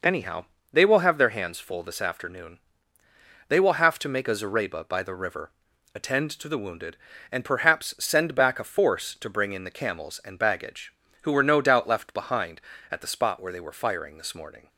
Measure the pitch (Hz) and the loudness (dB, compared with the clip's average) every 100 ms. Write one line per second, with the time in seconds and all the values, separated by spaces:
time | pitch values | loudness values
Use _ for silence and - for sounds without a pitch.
0 | 170 180 90 82 - _ _ 143 196 214 | 2 0 -4 -10 -12 _ _ 4 8 8
1 | 180 151 120 104 87 - - 87 85 - | 6 4 2 2 -6 -8 -8 -8 -8 -4
2 | 92 82 87 90 85 87 _ _ _ _ | -4 -4 -12 -12 -16 -18 _ _ _ _
3 | _ _ _ - _ 170 190 160 165 - | _ _ _ -20 _ 4 4 6 4 4
4 | 147 131 131 107 101 110 95 82 - 92 | -4 -2 -2 -2 0 -2 -2 -6 -4 -4
5 | 92 92 92 76 78 _ _ _ _ - | -4 -8 -8 -8 -14 _ _ _ _ -14
6 | - 135 151 - 156 147 101 85 82 - | -4 -2 -2 -8 -8 -8 -8 -10 -14 -14
7 | - - - 127 - 131 165 160 - - | -20 -20 -8 -8 -2 2 2 0 -4 -8
8 | - 156 165 143 131 - 110 - 180 90 | 0 0 2 2 2 2 -4 2 2 2
9 | - - 107 104 101 95 92 - 120 85 | -6 -10 -6 -4 -4 -4 -10 -6 -6 -6
10 | 76 - - 95 110 92 - - - _ | -10 -12 -16 0 0 0 -6 -14 -20 _
11 | _ _ - 143 139 147 139 123 110 113 | _ _ 0 2 4 4 6 4 4 0
12 | - 101 - 123 85 82 - - - - | 0 -8 -4 -4 -4 -10 -20 -20 -12 -10
13 | - - 113 92 92 90 80 - 120 90 | -8 0 0 0 -8 -10 -12 -4 -4 -4
14 | 76 78 - 85 78 - _ | -8 -12 -12 -12 -14 -16 _